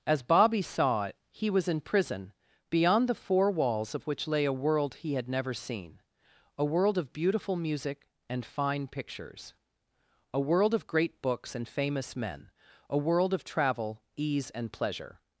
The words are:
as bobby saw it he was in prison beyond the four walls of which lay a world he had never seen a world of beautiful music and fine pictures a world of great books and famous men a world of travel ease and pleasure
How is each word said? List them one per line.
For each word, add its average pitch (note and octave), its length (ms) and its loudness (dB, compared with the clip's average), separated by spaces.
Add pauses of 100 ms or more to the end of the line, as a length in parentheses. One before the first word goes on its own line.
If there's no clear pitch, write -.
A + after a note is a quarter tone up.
as C#3 160 2
bobby G3+ 400 6
saw A#2+ 420 0
it G2 100 -8 (140)
he - 220 -2
was F#3 160 2
in D#3+ 120 2
prison G2 540 0 (380)
beyond F3+ 360 4
the A#3 80 0
four F#3+ 360 2
walls A#2+ 420 0
of - 140 -6
which D3 200 -4
lay D3+ 180 2
a C#3 80 0
world C#3+ 420 0
he D3+ 180 -4
had B2 160 -2
never C3 240 -2
seen G2 460 -8 (580)
a D3 80 0
world F#3 320 2
of D3+ 160 -4
beautiful F#3+ 420 0
music D3+ 520 -4 (220)
and B2+ 160 -2
fine C#3+ 420 -2
pictures - 680 -12 (800)
a C3+ 60 0
world F3 340 4
of A3 140 -2
great E3 340 0
books - 340 -2
and A#2+ 120 -4
famous C#3+ 480 -4
men F#2+ 340 -6 (400)
a C#3+ 80 0
world E3+ 360 2
of F3+ 100 -2
travel A#2 580 -2 (140)
ease C#3+ 340 -2
and A#2 220 -6
pleasure - 500 -6 (180)